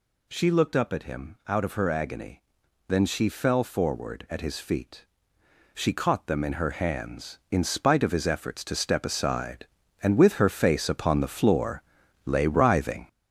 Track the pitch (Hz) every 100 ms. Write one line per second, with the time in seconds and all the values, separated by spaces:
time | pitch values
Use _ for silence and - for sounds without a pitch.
0 | _ _ _ - 175 170 156 135 120 80
1 | - 64 73 95 - 104 98 - 92 78
2 | 71 62 53 65 _ _ _ _ - 95
3 | 98 - 107 - 131 127 120 101 82 60
4 | 58 58 - 82 78 - - 73 64 -
5 | _ _ _ _ _ _ _ - - -
6 | - 143 - 76 73 76 78 - 87 67
7 | 58 62 - - _ 92 85 - 139 151
8 | 107 85 82 76 - - - - - 82
9 | - - 73 62 62 62 - _ _ _
10 | 101 101 196 - 101 - 98 73 - 78
11 | 85 76 69 - 117 76 80 120 _ _
12 | _ _ - 69 76 76 127 85 69 58
13 | - _ _